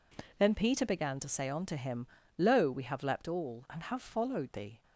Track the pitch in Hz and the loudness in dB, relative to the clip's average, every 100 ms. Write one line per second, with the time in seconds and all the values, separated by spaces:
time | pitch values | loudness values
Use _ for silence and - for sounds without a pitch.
0 | _ - - _ 202 214 226 269 247 185 | _ -16 -16 _ 4 6 2 2 2 0
1 | 147 135 139 - 135 147 190 151 131 120 | 0 -2 -4 -2 -2 -2 -4 -4 -4 -4
2 | 123 - _ - 190 254 151 127 123 147 | -6 -16 _ 2 4 6 4 0 -6 -4
3 | 139 127 - 175 147 117 131 156 - 254 | -2 -2 -2 -4 -4 -8 -10 -12 -6 -6
4 | - 226 247 240 131 104 104 113 _ | -4 -2 -2 -2 -4 -8 -10 -14 _